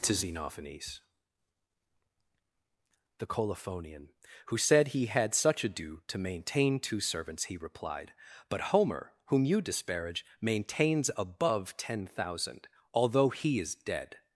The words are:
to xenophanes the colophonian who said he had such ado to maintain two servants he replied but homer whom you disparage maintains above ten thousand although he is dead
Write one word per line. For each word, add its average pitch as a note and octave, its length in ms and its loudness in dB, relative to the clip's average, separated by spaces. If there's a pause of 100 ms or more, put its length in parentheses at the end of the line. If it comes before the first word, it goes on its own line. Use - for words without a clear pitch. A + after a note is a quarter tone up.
to - 120 2
xenophanes D#2 880 -4 (2250)
the A2 80 -4
colophonian E2+ 800 -4 (380)
who A#2 100 -2
said D3+ 320 6
he C3 160 0
had A2 300 2
such - 280 4
ado D#2+ 440 -6
to - 100 -8
maintain G2 640 0
two A2 200 -4
servants D#2+ 460 -4
he F#2+ 100 -8
replied D#2+ 580 -8 (360)
but G2 120 -2
homer D3 520 2 (140)
whom C3+ 180 6
you F#3+ 160 2
disparage F2 640 -4 (160)
maintains C3+ 760 2
above G2 600 0
ten G#2 300 -4
thousand - 600 -6 (280)
although B2 340 6
he C#3 300 0
is D#2+ 160 -4
dead D2 420 -6 (180)